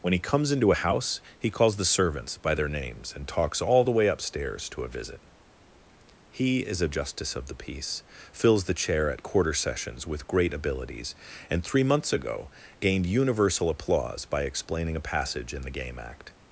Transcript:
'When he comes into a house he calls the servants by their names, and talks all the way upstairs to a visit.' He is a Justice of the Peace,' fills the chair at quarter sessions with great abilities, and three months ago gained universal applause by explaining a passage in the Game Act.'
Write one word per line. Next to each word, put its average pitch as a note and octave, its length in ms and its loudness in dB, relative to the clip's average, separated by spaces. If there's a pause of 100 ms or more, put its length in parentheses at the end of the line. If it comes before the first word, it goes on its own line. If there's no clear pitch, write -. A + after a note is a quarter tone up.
'When F2+ 120 2
he F#2 60 2
comes C#3+ 320 2
into A#2+ 200 6
a F2 120 4
house G2+ 400 -2 (180)
he A2+ 120 0
calls A2+ 240 4
the G2+ 100 -2
servants D2 520 0
by D#2 180 0
their D2 140 0
names, B1 460 -8
and C#2+ 120 -10
talks - 340 0
all A#2+ 220 6
the B2 100 4
way A2 140 6
upstairs C#2+ 640 -2
to - 140 -8
a B1 40 -6
visit.' A#1+ 360 -10 (1040)
He C3 300 0
is E2 220 -2
a E2 60 2
Justice C#2+ 460 -4
of B1+ 140 -8
the A#1+ 80 -10
Peace,' - 480 -10 (280)
fills G#2+ 340 4
the F2 100 0
chair D#2 340 0
at - 140 -6
quarter E2 300 2
sessions A#1+ 520 -4
with D2+ 220 -6
great F2+ 260 2
abilities, C2 640 -6 (340)
and F2 140 0
three C3+ 180 2
months C#3 320 2
ago A1 380 -6 (280)
gained F#2+ 280 2
universal G#2+ 600 4
applause C2 540 0
by C#2+ 200 -2
explaining D#2+ 520 -4
a D2 120 -6
passage C2+ 440 -4
in C2+ 120 -8
the C2+ 80 -8
Game B1+ 260 -8
Act.' A#1 380 -16 (160)